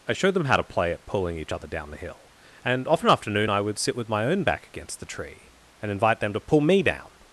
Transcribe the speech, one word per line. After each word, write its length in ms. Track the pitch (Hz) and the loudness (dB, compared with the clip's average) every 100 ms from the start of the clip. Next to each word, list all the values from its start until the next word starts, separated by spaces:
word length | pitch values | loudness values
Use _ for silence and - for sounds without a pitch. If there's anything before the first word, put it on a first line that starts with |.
| - | -4
I 60 | |
showed 200 | 113 190 | 0 0
them 120 | 190 | 2
how 120 | 139 95 | 2 2
to 60 | |
play 280 | - - 85 | 2 -2 -2
at 140 | 82 | -2
pulling 320 | - 104 87 82 | -4 -4 -2 -6
each 160 | 78 | -6
other 160 | 85 78 | -8 -6
down 220 | 82 73 | -10 -10
the 60 | 76 | -12
hill, 340 | 85 - - - - - | -14 -16 -20 -20 -20 -6
and 240 | 123 127 131 | -2 0 2
often 220 | 160 226 | 2 4
afternoon 400 | 147 - 104 107 | 4 2 2 2
I 120 | 101 | 2
would 180 | 104 101 | 0 -2
sit 180 | - 123 | -4 -4
with 120 | 110 | -2
my 160 | 107 | 0
own 200 | 117 196 | 0 0
back 220 | 135 73 - | 0 -2 -6
against 340 | - - - | -14 -12 -14
the 60 | - | -12
tree, 460 | - 78 - - - - _ | -12 -12 -14 -20 -20 -20 _
and 80 | 104 | -6
invite 300 | 98 110 113 | 2 2 2
them 120 | 104 | 0
to 80 | 101 | -4
pull 200 | - 156 | 2 4
me 220 | 147 196 | 6 4
down. 280 | 123 69 - - - | 2 -2 -12 -20 -20